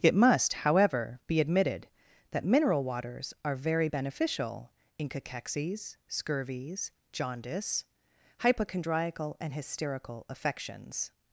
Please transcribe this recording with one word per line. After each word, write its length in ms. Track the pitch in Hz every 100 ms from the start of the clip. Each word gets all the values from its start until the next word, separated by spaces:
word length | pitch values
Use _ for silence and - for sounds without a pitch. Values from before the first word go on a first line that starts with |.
It 140 | 165
must, 380 | 170 247 147 -
however, 640 | - 151 170 202 127 117 123 -
be 120 | 160
admitted 480 | 147 185 165 92 - _ _ _ _
that 120 | 135
mineral 400 | 165 262 294 151
waters 500 | 131 123 123 123 127 -
are 100 | 147
very 320 | 135 151 165
beneficial 840 | 160 143 135 - 220 - 117 107 117 _ _ -
in 120 | 147
cachexies, 880 | 139 - 123 - 147 156 214 - - _
scurvies, 840 | - - 139 131 127 135 196 - _ _
jaundice, 720 | - 131 120 117 170 - - - _ _ _ _ _
hypochondriacal 960 | 240 247 214 185 170 160 170 - 151 -
and 120 | 160
hysterical 720 | 139 135 - 147 135 - 117 -
affections. 840 | 131 151 - - 104 101 - - _ _